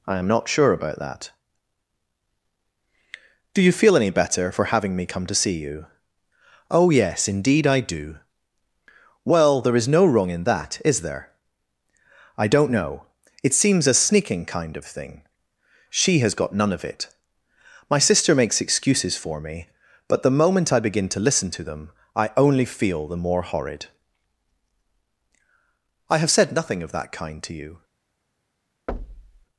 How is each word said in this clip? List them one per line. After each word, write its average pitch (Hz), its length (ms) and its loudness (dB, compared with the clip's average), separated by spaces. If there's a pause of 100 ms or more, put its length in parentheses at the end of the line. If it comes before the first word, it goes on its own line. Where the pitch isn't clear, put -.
"I 95 100 -4
am 90 100 -4
not 113 220 0
sure 135 240 2
about 80 260 -6
that. - 320 -12 (2250)
Do 202 80 2
you 180 100 6
feel 180 240 6
any 110 140 4
better 90 420 0
for 101 140 0
having 101 300 0
me 90 100 -4
come 92 220 -8
to 101 80 -8
see 90 240 -2
you?" 76 260 -10 (880)
"Oh, 175 180 6
yes, 107 380 2
indeed 135 400 2
I 135 140 2
do!" 78 360 -10 (1080)
"Well, 151 360 4
there 120 140 2
is 120 120 2
no 160 180 4
wrong 110 240 2
in 87 160 -6
that, 90 400 -2
is 139 160 0
there?" 71 300 -10 (1040)
"I 107 100 0
don't 139 240 4
know. 78 380 -4 (340)
It - 140 0
seems 185 320 2
a 127 80 4
sneaking 110 500 0
kind 80 320 -8
of 76 80 -14
thing: 73 380 -14 (680)
she 175 300 2
has 110 160 0
got 92 180 -4
none 101 200 0
of 82 100 -6
it. - 240 -10 (840)
My 143 80 2
sister 165 380 4
makes 120 260 2
excuses - 560 -2
for 78 220 -8
me, 78 280 -12 (400)
but - 140 0
the 135 160 2
moment 175 340 2
I 131 60 4
begin 104 320 0
to 104 180 -2
listen 95 240 0
to - 120 -10
them 78 300 -12 (240)
I 107 200 -2
only 135 280 4
feel 85 420 -4
the 87 160 -8
more 87 200 -2
horrid." 73 440 -8 (2250)
"I 156 60 4
have 156 140 0
said 175 200 4
nothing 120 320 -4
of 78 80 -12
that - 220 -8
kind 78 320 -12
to - 80 -12
you." 78 260 -14 (1800)